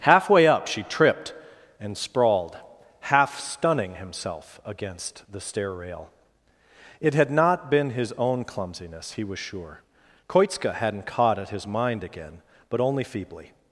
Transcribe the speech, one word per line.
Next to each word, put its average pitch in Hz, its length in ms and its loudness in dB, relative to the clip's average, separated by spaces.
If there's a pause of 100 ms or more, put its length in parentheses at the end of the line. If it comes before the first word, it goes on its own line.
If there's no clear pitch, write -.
Halfway 180 460 8
up 147 200 4
she 107 160 -6
tripped - 500 2 (460)
and 104 180 -10
sprawled, 104 600 0 (440)
half 143 380 4
stunning 117 560 -2
himself 87 720 -12
against 98 640 -12
the 101 80 -12
stair 98 340 -6
rail. 87 360 -12 (920)
It 151 140 2
had 143 180 4
not 165 400 2
been 143 200 2
his 120 220 -4
own 127 300 -2
clumsiness, 87 720 -10
he 110 100 -6
was 98 160 -8
sure. 82 440 -12 (460)
Koitska 180 460 2
hadn't 104 320 -4
caught 113 320 2
at 98 120 -10
his 98 160 -8
mind 110 360 -2
again, 82 380 -14 (300)
but 117 100 0
only 131 240 0
feebly. 87 500 -10 (200)